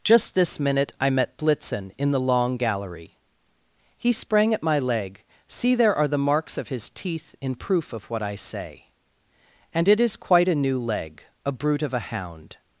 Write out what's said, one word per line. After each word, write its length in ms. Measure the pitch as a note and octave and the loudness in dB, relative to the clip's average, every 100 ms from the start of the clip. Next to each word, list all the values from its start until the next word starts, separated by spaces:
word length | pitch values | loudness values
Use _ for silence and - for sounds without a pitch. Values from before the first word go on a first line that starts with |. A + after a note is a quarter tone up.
Just 300 | - A3+ - | 6 4 4
this 260 | - F3+ - | 0 0 0
minute 340 | C#3 C#3 C#3+ - | 0 0 -2 0
I 120 | C#3 | 0
met 260 | C3 B2 - | 2 0 0
Blitzen 540 | D3+ D3 - G#2+ G2 | 0 0 -2 -6 -6
in 140 | - C#3+ | -2 0
the 100 | C#3 | 0
long 380 | B2+ B2 B2 B2 | 2 2 0 0
gallery: 640 | A#2+ G2+ G2 E2 E2 _ _ _ _ _ _ _ _ | -2 -2 -4 -10 -14 _ _ _ _ _ _ _ _
he 160 | _ A#3+ | _ -2
sprang 400 | A#3+ - G#3+ A3 | -2 0 2 2
at 120 | A3+ | 2
my 160 | D#3+ D3 | 0 0
leg 440 | B2+ A#2 G2 G2 _ _ _ | 0 0 -2 -10 _ _ _
see 280 | - B3 | -2 0
there 180 | A#3+ A3+ | 4 4
are 140 | E3+ D3+ | 4 0
the 100 | C#3 | 2
marks 400 | C#3+ D3 - - | 2 0 -2 -10
of 120 | B2 | -6
his 200 | B2+ - | -8 -8
teeth 460 | - F#3 E3 - - | -10 -6 -6 -10 -8
in 140 | C3+ | -6
proof 400 | B2 - F#3 - | -6 -2 -2 -2
of 160 | A2+ - | -12 -6
what 140 | A2+ | -4
I 120 | G#2 | -4
say; 520 | G2+ - G#2 E2+ C#2+ _ _ _ _ _ _ _ _ _ | -6 -8 -8 -8 -12 _ _ _ _ _ _ _ _ _
and 160 | E3 E3+ | 0 2
it 120 | G#3 | 4
is 160 | A#3 | 2
quite 320 | - - F3 F3+ | -2 2 4 4
a 80 | |
new 240 | D3+ C3+ C3 | 2 0 0
leg 440 | A#2 G#2 D#2+ D#2 - _ | -2 -2 -4 -12 -20 _
a 60 | C#3 | -8
brute 320 | B2+ D3+ D3 | -2 -2 0
of 100 | C#3+ | -2
a 160 | B2 - | -4 -4
hound!" 480 | A2+ F2+ E2 D#2 - _ _ | -6 -8 -12 -18 -20 _ _